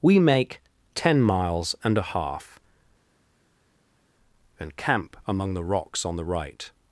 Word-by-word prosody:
We 185 +5 +8
make 135 - +4 0.3
ten 155 -5 +4
miles 90 -6 +1
and 110 -1 +2
a 110 - +3
half, - - -6 2.0
and - - -12
camp - - -1
among 95 -2 -3
the 90 - -5
rocks 95 +3 -2
on 85 -2 -4
the 85 - -6
right. 85 -4 -6
95 Hz, 130 wpm, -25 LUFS, 85-125 Hz, 2.0 s, We